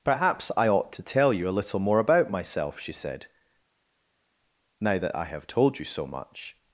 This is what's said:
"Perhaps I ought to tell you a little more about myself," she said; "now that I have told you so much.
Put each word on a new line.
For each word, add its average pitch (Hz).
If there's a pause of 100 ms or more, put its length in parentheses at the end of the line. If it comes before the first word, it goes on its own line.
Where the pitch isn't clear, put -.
"Perhaps 147
I 113
ought 101
to -
tell 139
you 90
a 92
little 98
more 104
about 160
myself," 85
she -
said; 69 (1500)
"now 104
that 87
I 82
have 78
told 139
you 76
so 73
much. - (180)